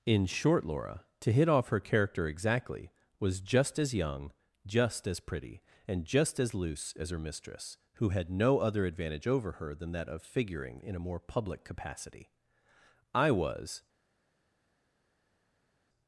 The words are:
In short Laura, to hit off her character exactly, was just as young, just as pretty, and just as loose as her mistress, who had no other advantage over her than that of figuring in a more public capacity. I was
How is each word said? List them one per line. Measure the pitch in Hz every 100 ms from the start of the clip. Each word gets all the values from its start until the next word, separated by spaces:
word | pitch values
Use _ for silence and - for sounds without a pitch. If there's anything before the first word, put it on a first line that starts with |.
In | - 107
short | 92 - 147 170
Laura, | 78 71 50 52 _ _
to | -
hit | 117 165
off | 143 -
her | 107
character | - 113 101 - 78
exactly, | 78 107 120 - 62 - _ _ _
was | 98 92
just | 95 123 143 -
as | 143
young, | 113 78 69 71 _ _ _
just | 95 110 120 -
as | 104 85
pretty, | - 85 62 - _ _ -
and | 90
just | 80 131 160 -
as | 120
loose | 101 85 73 -
as | - 82
her | 85
mistress, | 78 - - - - - _
who | - 110
had | 98 82
no | 92 120 135
other | 110 104 92
advantage | 80 80 76 117
over | 135 98
her | - 76
than | 76 85
that | 85 80
of | 80
figuring | - 127 110 80 65 62
in | 117
a | 92
more | 87 87
public | - 127 104 73
capacity. | - 90 - 65 - - - _ _ _ _ _ _ _ _
I | 120 151
was | 104 73 50 - - _ _ _ _ _ _ _ _ _ _ _ _ _ _ _ _ _ _ _ _ _ _